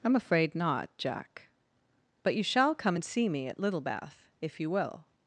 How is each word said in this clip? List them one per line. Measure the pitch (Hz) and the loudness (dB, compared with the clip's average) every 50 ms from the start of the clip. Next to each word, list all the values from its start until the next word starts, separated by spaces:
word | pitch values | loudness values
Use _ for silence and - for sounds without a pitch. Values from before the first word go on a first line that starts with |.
| - | 4
"I'm | 233 262 | 4 4
afraid | 240 - - 175 165 160 156 - | 4 4 4 4 4 4 2 0
not, | 165 170 165 139 123 - - _ | 0 0 2 2 0 -2 -6 _
Jack; | - - 135 123 - - _ _ - - _ _ _ _ _ _ _ _ _ _ _ _ _ _ _ _ | -6 -6 -4 -4 -6 -10 _ _ -20 -20 _ _ _ _ _ _ _ _ _ _ _ _ _ _ _ _
but | 196 - | -2 -2
you | 220 202 | 0 -2
shall | - - 254 262 294 311 | 0 2 4 4 4 2
come | - - 208 175 | 0 0 0 0
and | 170 165 | 0 -4
see | - - 240 233 | -2 0 0 0
me | 208 156 139 131 | 2 0 -2 -4
at | 127 - | -6 -6
Littlebath, | - 196 208 190 156 139 - 107 - - 147 - _ _ _ _ _ | -2 -2 -2 -2 -2 -4 -4 -6 -6 -8 -12 -18 _ _ _ _ _
if | 160 156 - - | -10 -10 -6 -6
you | 156 156 | -4 -2
will." | 180 202 160 - - 170 - _ _ _ _ | -2 -2 -2 -4 -6 -12 -18 _ _ _ _